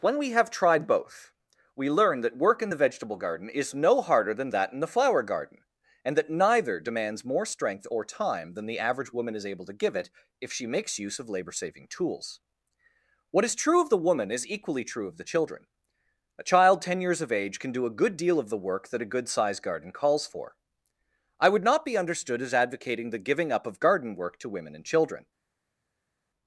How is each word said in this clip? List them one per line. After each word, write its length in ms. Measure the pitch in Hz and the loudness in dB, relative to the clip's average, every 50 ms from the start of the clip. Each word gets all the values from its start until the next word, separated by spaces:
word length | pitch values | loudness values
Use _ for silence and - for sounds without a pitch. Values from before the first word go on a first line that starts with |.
When 160 | 165 196 269 | 2 2 2
we 140 | 294 294 262 | 2 -2 2
have 180 | 226 233 220 233 | 2 2 2 2
tried 380 | - - 190 170 165 160 160 | 0 2 4 6 6 4 4
both 440 | - 117 - - - - - - - _ _ _ _ _ _ _ _ _ | 4 2 2 2 -4 -18 -20 -20 -20 _ _ _ _ _ _ _ _ _
we 140 | 135 135 143 | -4 -2 0
learn 320 | 147 190 214 196 151 123 | 4 4 4 4 4 2
that 140 | 117 113 117 | -2 -2 0
work 280 | 123 135 131 131 - 117 | 2 4 4 4 2 0
in 80 | 143 | -4
the 60 | 175 | 2
vegetable 420 | 143 147 131 - - 127 107 104 | 2 2 2 2 -2 -8 -8 -6
garden 320 | 92 98 90 82 82 92 110 | -4 -2 -4 -4 -4 -8 -6
is 260 | - 139 - - - | -4 -4 -4 -4 -2
no 260 | 139 151 180 247 269 | 2 4 4 4 4
harder 320 | 196 165 151 117 104 101 110 | 4 4 4 4 4 2 -2
than 160 | 107 135 131 | -2 -4 -2
that 240 | 104 98 95 - 123 | 0 0 0 0 -2
in 60 | 135 | -6
the 80 | 160 | -6
flower 340 | 160 - 233 277 269 214 143 | -2 0 2 2 4 2 2
garden, 380 | 117 101 98 80 71 - - _ _ _ _ _ _ _ _ _ _ | 0 0 -4 -4 -4 -8 -14 _ _ _ _ _ _ _ _ _ _
and 140 | 131 147 | 0 0
that 140 | 151 147 147 | 0 0 0
neither 480 | 160 165 190 208 240 233 185 123 - - | 0 2 4 4 4 2 2 -2 -6 -4
demands 440 | - 120 117 113 110 107 107 110 - | -6 -4 -4 -2 -4 -4 -6 -8 -6
more 220 | 123 131 170 220 | -4 -4 -4 -4
strength 400 | - - - 147 110 98 98 - - | -4 -6 -4 -4 -4 -4 -6 -8 -6
or 120 | 120 113 101 | -6 -6 -6
time 520 | - - - 214 185 117 87 80 85 87 | -8 -8 -4 -4 -4 -2 -4 -8 -10 -12
than 100 | 107 107 | -10 -8
the 140 | 110 117 82 | -8 -6 -2
average 340 | 107 120 127 135 131 - - | -2 -2 -2 -2 -6 -6 -6
woman 220 | 120 117 113 110 | -4 -4 -4 -6
is 100 | 107 98 | -6 -8
able 200 | 98 98 87 95 | -8 -10 -10 -12
to 160 | - 101 104 | -14 -6 -2
give 140 | 110 104 - | -2 -2 -2
it 140 | 92 87 - _ _ _ _ _ _ | -4 -8 -8 _ _ _ _ _ _
if 100 | 127 - | -12 -10
she 140 | - - 127 | -8 -8 -6
makes 320 | 113 127 190 220 - - | -4 -4 -4 -4 -4 -8
use 220 | - 101 101 - - | -8 -8 -8 -8 -10
of 100 | 127 113 | -8 -6
labor 220 | 101 92 87 - | -6 -6 -6 -6
saving 360 | - - 92 82 - - 67 _ | -8 -8 -8 -8 -10 -14 -18 _
tools. 500 | - - 180 147 92 - - - - _ _ _ _ _ _ _ _ _ _ _ _ _ _ _ _ _ _ _ | -6 -4 -2 -2 -2 -6 -10 -16 -18 _ _ _ _ _ _ _ _ _ _ _ _ _ _ _ _ _ _ _
What 160 | - 185 220 | 0 2 2
is 100 | 233 - | 2 -2
true 260 | - - 302 339 359 | -2 0 4 4 4
of 80 | 339 294 | 4 4
the 140 | 226 185 160 | 2 2 4
woman 280 | 180 175 131 104 95 | 2 2 2 0 -2
is 160 | 117 127 123 | -2 -4 -4
equally 360 | - 202 208 - - 151 127 113 | -6 -8 -8 -6 -4 -4 -4 -4
true 240 | - - 120 101 | -6 -6 -6 -8
of 100 | 92 82 | -8 -8
the 120 | - - - | -12 -12 -2
children. 380 | - 165 156 - - - _ _ _ _ _ _ _ _ _ _ _ _ _ _ _ | -2 -2 -2 -2 -6 -16 _ _ _ _ _ _ _ _ _ _ _ _ _ _ _
A 60 | - - | -14 0
child 380 | - 185 180 185 185 196 175 | 4 6 8 8 8 6 6
ten 200 | - 180 180 185 | 2 -4 -4 -2
years 200 | 180 180 170 156 | 0 0 0 -2
of 100 | 160 117 | 0 -2
age 280 | 117 101 101 101 95 - | 0 -2 -2 -4 -6 -8
can 140 | - 135 120 | -8 -4 -2
do 120 | 127 123 | 0 -2
a 120 | 117 110 | -2 2
good 200 | 104 175 240 196 | 2 2 2 2
deal 220 | 156 170 175 175 151 | 0 2 2 2 2
of 100 | 120 104 | 2 0
the 140 | 113 104 92 | -4 -4 -2
work 240 | 95 92 98 - | -2 -2 -2 -4
that 140 | - - 117 | -6 -6 -6
a 120 | 120 101 110 | -4 -2 -4
good 140 | 127 123 | -4 -4
sized 360 | 110 - 120 110 104 101 - - | -2 0 0 0 0 -2 -4 -6
garden 280 | 95 87 80 - 90 | -6 -6 -6 -8 -12
calls 340 | - - 143 147 147 151 - | -8 0 2 2 2 2 -2
for. 320 | - - 85 58 - _ _ _ _ _ _ _ _ _ _ _ _ _ _ _ _ _ _ | -6 -10 -12 -12 -12 _ _ _ _ _ _ _ _ _ _ _ _ _ _ _ _ _ _
I 80 | 156 180 | 4 6
would 140 | 202 190 175 | 6 6 4
not 200 | 226 285 311 302 | 4 2 2 2
be 140 | 294 233 | 0 -2
understood 440 | 202 180 165 170 - - - 120 117 | 0 0 -2 -4 -6 -4 -4 -4 -4
as 120 | 135 123 131 | -2 0 2
advocating 560 | 123 123 123 131 120 - 127 120 110 117 120 | 2 2 2 -2 -10 -6 -6 -4 -4 -4 -6
the 160 | 107 107 95 | -8 -6 -2
giving 260 | 131 143 147 170 - | -2 0 0 0 0
up 160 | 113 107 - | -2 -2 -2
of 140 | 117 95 _ | -6 -6 _
garden 340 | - 160 202 175 127 113 101 | 2 2 2 2 -2 -8 -8
work 240 | 87 87 87 _ _ | -6 -6 -8 _ _
to 160 | - 92 101 | -12 -8 -8
women 200 | 90 80 76 73 | -8 -10 -12 -16
and 100 | 78 80 | -16 -8
children. 400 | - - 160 160 - 85 - _ _ _ _ _ _ _ _ _ _ _ _ _ _ _ _ _ _ _ _ _ _ _ _ _ | 0 2 2 2 2 -2 -14 _ _ _ _ _ _ _ _ _ _ _ _ _ _ _ _ _ _ _ _ _ _ _ _ _